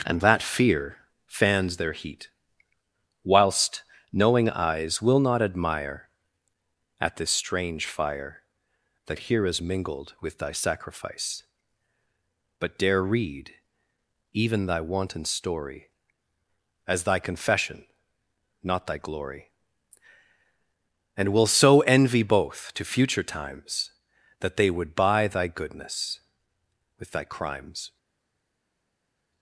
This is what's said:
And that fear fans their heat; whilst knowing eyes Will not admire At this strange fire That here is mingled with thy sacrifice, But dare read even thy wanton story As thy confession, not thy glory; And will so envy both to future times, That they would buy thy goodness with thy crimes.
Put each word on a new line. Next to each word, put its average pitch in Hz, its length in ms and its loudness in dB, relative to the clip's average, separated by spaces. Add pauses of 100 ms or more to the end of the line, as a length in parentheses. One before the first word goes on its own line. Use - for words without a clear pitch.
And 85 160 -2
that 107 220 6
fear 80 560 0 (280)
fans 98 500 2
their 82 160 -4
heat; - 380 -12 (920)
whilst 98 600 4 (300)
knowing 113 340 4
eyes 80 540 -2
Will 127 180 4
not 123 220 2
admire 80 680 -4 (920)
At - 180 -4
this 80 120 -4
strange 87 560 -4
fire 71 560 -6 (680)
That - 220 -10
here 113 160 2
is 87 160 -2
mingled 85 600 -6
with 80 160 -8
thy 73 140 -6
sacrifice, - 920 -6 (1160)
But - 180 -4
dare 95 260 2
read 95 500 -4 (760)
even 107 360 0
thy 85 120 0
wanton 85 460 -4
story 73 640 -8 (960)
As 90 160 0
thy 95 160 2
confession, - 640 -2 (800)
not 92 220 -2
thy 76 120 -6
glory; 73 520 -10 (1700)
And 98 160 0
will 110 140 6
so 143 340 8
envy 127 400 6
both 101 540 0
to 101 100 -8
future 123 380 0
times, - 680 -10 (480)
That - 160 -4
they 101 140 4
would 85 260 -4
buy 104 320 2
thy 92 200 -2
goodness - 720 -10 (760)
with - 140 -14
thy 73 120 -6
crimes. 73 680 -10 (1500)